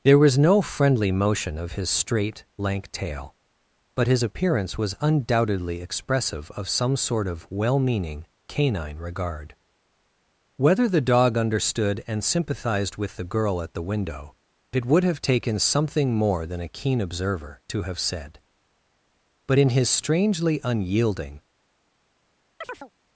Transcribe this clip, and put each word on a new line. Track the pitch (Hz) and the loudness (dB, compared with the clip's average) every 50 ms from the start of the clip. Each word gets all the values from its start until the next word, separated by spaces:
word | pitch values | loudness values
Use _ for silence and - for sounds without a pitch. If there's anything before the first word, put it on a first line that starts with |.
| _ | _
There | 139 139 | 8 8
was | 143 151 147 127 | 10 8 8 8
no | 139 147 165 196 214 - | 6 6 6 6 4 2
friendly | - - - 139 139 135 113 107 95 | 0 0 2 4 4 4 4 2 2
motion | 95 95 101 104 107 - - 90 78 78 | 2 2 2 2 2 0 -2 -4 -4 -4
of | 85 85 - | -6 -6 -4
his | - 92 | -4 -2
straight, | - - - - - 120 110 101 107 - - - _ _ | -2 -2 -2 0 0 0 0 0 -2 -6 -10 -20 _ _
lank | - 101 98 98 98 - - | -4 -4 -2 -2 -4 -6 -10
tail; | - - 98 85 73 69 69 71 _ _ _ _ _ _ _ _ _ _ _ _ _ | -8 -8 -6 -6 -6 -8 -10 -12 _ _ _ _ _ _ _ _ _ _ _ _ _
but | - 120 | -2 2
his | 117 127 120 117 | 2 2 2 2
appearance | 107 _ - 185 185 151 110 95 90 - | -2 _ -2 0 2 2 0 0 -2 -2
was | - 110 98 98 - | -4 -4 -4 -4 -2
undoubtedly | 147 151 156 151 117 - 120 117 117 104 101 95 90 87 87 85 | 0 2 2 2 2 2 2 2 2 0 0 -2 -2 -4 -6 -6
expressive | 90 - - - - - 131 135 - - - 78 78 - | -8 -8 -10 -10 -4 -2 -2 -2 -2 -4 -6 -8 -10 -10
of | - - 95 - | -10 -10 -8 -6
some | - - 123 127 139 | -4 -2 0 0 0
sort | 131 - - 123 110 101 | -2 -2 -2 -2 -2 -2
of | 95 87 82 - _ | -2 -4 -6 -10 _
well | 95 101 107 117 135 143 | -4 -2 0 2 2 2
meaning, | 131 127 120 104 87 78 76 73 78 _ _ _ _ | 2 0 0 0 -2 -4 -6 -10 -12 _ _ _ _
canine | - - - 147 139 110 85 78 76 73 | -8 -2 0 0 0 0 -2 -6 -8 -8
regard. | 78 85 87 87 95 90 87 80 76 76 73 - _ _ _ _ _ _ _ _ _ _ _ _ _ _ _ _ _ _ _ _ | -8 -10 -8 -6 -4 -4 -4 -6 -8 -12 -16 -20 _ _ _ _ _ _ _ _ _ _ _ _ _ _ _ _ _ _ _ _
Whether | - 127 151 185 208 247 | 2 2 4 4 4 2
the | 220 180 160 | 2 2 2
dog | 123 120 123 123 127 123 113 | 2 4 4 4 4 4 2
understood | 117 113 110 110 107 - - - - 107 101 101 104 - | 2 0 2 0 0 -2 -2 -2 0 0 0 0 -2 -4
and | - 110 107 - | -6 -6 -4 -2
sympathized | - - 170 160 - 135 - - 123 107 101 101 98 - | -2 -2 -2 -2 -2 -6 -4 -2 -2 0 0 -2 -2 -4
with | - 104 101 - | -6 -6 -6 -6
the | - 92 | -8 -8
girl | 90 110 110 110 104 95 87 | -4 -2 -2 0 0 -2 -2
at | 82 82 _ | -4 -6 _
the | 87 | -6
window | 82 90 107 107 98 82 73 73 73 76 _ _ _ _ _ _ _ _ | -4 -2 -2 -2 -2 -4 -6 -10 -14 -16 _ _ _ _ _ _ _ _
it | - 131 120 | -4 -4 0
would | 120 143 180 180 | 2 2 4 4
have | 185 165 - | 2 -2 -2
taken | - - 127 120 - 120 107 98 | 0 0 0 2 0 -2 -2 0
something | - - - 147 156 151 - 156 139 131 117 | -2 0 0 0 0 0 0 0 0 2 2
more | 107 107 104 92 82 82 | 2 2 2 0 0 -2
than | 80 87 87 | -6 -6 -6
a | 87 82 - | -6 -8 -10
keen | - - 139 131 120 | -4 -2 0 0 0
observer | 101 87 85 85 92 98 98 85 73 71 73 _ _ | -2 -2 -4 -4 -2 -2 -2 -4 -6 -14 -16 _ _
to | - - 110 | -8 -6 -6
have | 90 95 90 - | -4 -4 -6 -6
said. | - - 92 82 76 73 - - _ _ _ _ _ _ _ _ _ _ _ _ _ _ _ _ _ _ _ _ _ | -6 -6 -6 -8 -10 -14 -18 -20 _ _ _ _ _ _ _ _ _ _ _ _ _ _ _ _ _ _ _ _ _
But | - 131 | 2 4
in | 135 143 131 | 4 4 4
his | 120 135 123 - | 4 2 2 2
strangely | - - - - 156 175 202 214 202 160 170 165 156 - | 0 -2 0 0 0 2 2 0 0 0 0 -2 -2 -2
unyielding | - 123 120 110 95 90 98 110 117 110 98 87 76 71 73 73 _ _ _ _ _ _ _ _ _ _ _ _ _ _ _ _ _ _ _ _ _ _ _ _ - - 480 - 285 - _ _ _ _ _ | -2 -2 -2 -2 0 0 0 2 2 2 0 -2 -8 -10 -12 -18 _ _ _ _ _ _ _ _ _ _ _ _ _ _ _ _ _ _ _ _ _ _ _ _ -14 -14 -14 -14 -16 -20 _ _ _ _ _